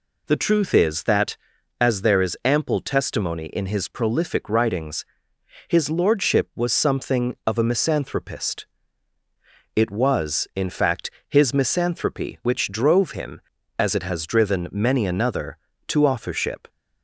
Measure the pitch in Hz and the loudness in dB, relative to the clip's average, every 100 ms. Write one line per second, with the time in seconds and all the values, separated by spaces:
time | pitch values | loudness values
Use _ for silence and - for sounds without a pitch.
0 | _ _ _ 147 - 214 202 110 82 76 | _ _ _ -2 2 2 4 4 4 0
1 | - 104 104 - _ _ _ _ 120 101 | 0 0 0 -6 _ _ _ _ 0 2
2 | 110 98 92 - 127 147 147 104 - 139 | 2 4 2 0 0 0 0 -2 0 -2
3 | - 120 90 82 80 - 95 104 - - | 0 -2 -2 -4 -6 -6 -2 -4 -4 -4
4 | 113 123 175 95 - 110 120 90 78 - | -2 0 -2 -4 0 0 0 -2 -6 -10
5 | - _ _ _ _ - - 170 143 165 | -14 _ _ _ _ -20 0 0 2 0
6 | 185 214 - 107 - - 120 - 147 135 | 0 0 2 0 0 -4 -2 0 0 0
7 | - 127 123 - - 110 117 120 - 151 | 0 -2 0 -2 -4 0 0 0 0 0
8 | 139 92 - 80 - - - _ _ _ | -2 -6 -6 -8 -8 -8 -14 _ _ _
9 | _ _ _ _ _ _ _ - 110 101 | _ _ _ _ _ _ _ -2 0 0
10 | 131 120 78 - - - 95 - 90 87 | 0 2 -2 -4 -6 -4 -4 0 0 0
11 | - _ _ 143 131 139 131 - 175 170 | -8 _ _ 4 4 2 0 0 -2 -2
12 | 98 - 73 - 120 123 - 101 135 185 | -4 -4 -8 -4 -2 -2 -4 0 2 4
13 | 185 92 64 76 _ _ _ - 107 101 | 2 -4 -10 -12 _ _ _ -2 0 0
14 | 92 90 78 113 101 95 87 101 117 135 | -2 -6 0 2 4 0 -2 -2 0 2
15 | 95 90 120 85 73 - _ _ - 151 | 0 0 0 -2 -8 -12 _ _ -4 2
16 | 143 123 - 80 - - - _ _ _ | 2 2 -4 -4 -6 -8 -16 _ _ _